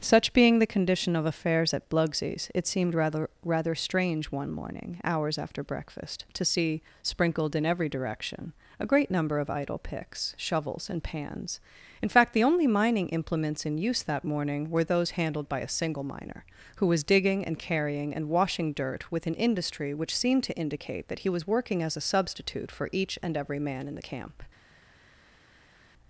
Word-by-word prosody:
Such 225 0 +6
being 235 -2 +9
the 225 - +7
condition 185 -4 +2
of 160 0 +1
affairs 165 0 +2
at - - -7
Blugsey's, 160 -2 0
it 180 -2 0
seemed 180 -2 +1
rather 155 -1 +1 0.2
rather 165 0 +1
strange 170 -2 0
one 140 0 -4
morning, 175 - -9
hours 155 -4 0
after - - -6
breakfast, - - -8
to - - -2
see, 165 -2 +2 0.2
sprinkled 165 -3 +1
in 155 0 +1
every 170 -1 +1
direction, 130 +4 -6 0.3
a - - -3
great 280 -4 +4
number 155 -5 +1
of 145 -1 -2
idle 140 -1 -4
picks, - - -6
shovels 155 +3 -3
and 170 -5 -4
pans; 155 -3 -7 0.4
in - - 0
fact, 240 -1 +7
the 225 - +5
only 320 +5 +5
mining 215 -4 +3
implements 160 -2 -2
in 150 -1 -2
use 230 +9 +1
that 145 -3 -3
morning 145 +1 -2
were 165 0 +3
those 175 +1 0
handled 150 -3 -2
by 140 -2 -2
a - - -7
single 155 -4 -1
miner, 140 - -10 0.3
who 195 - +3
was 170 -3 +3
digging 195 +2 +4
and 160 -2 -4
carrying 150 -3 -1
and 155 +1 -4
washing 170 -2 +2
dirt 140 +3 -5
with 165 0 -3
an 165 - -1
industry 180 -10 0
which 160 +2 -2
seemed 255 +1 +3
to - - -4
indicate 150 -3 -6
that - - -6
he 195 - -1
was 175 -3 -2
working 215 -5 0
as 160 0 -2
a 155 - -7
substitute 190 +3 -1
for - - -5
each 190 +1 -2
and 165 -4 -3
every 145 0 -4
man 140 -1 -4
in 145 - -8
the - - -10
camp. - - -12
165 Hz, 185 wpm, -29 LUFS, 150-185 Hz, 0.4 s, being